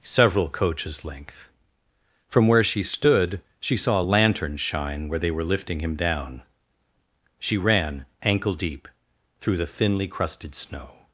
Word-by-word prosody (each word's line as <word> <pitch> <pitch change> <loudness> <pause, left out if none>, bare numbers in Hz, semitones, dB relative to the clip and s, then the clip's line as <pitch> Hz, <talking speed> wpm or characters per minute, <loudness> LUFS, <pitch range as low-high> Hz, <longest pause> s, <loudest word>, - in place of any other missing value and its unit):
Several - - +4
coaches' 75 0 -3
length 70 -2 -14 0.8
from 115 -2 +5
where 115 0 +7
she 100 0 +2
stood 100 -4 +2 0.2
she - - 0
saw 95 - +2
a 90 +1 -1
lantern 105 -8 +3
shine 75 0 -3
where 80 0 -2
they 85 -1 -1
were 80 +1 -3
lifting 90 -2 -3
him 80 -1 -4
down. 75 -6 -3 1.0
She 105 - -1
ran 80 -10 +1 0.2
ankle 100 0 +1
deep 80 -4 -6 0.5
through 90 - 0
the 85 - -2
thinly 100 -3 -1
crusted - - -6
snow. - - -9
85 Hz, 145 wpm, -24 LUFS, 75-100 Hz, 1.0 s, where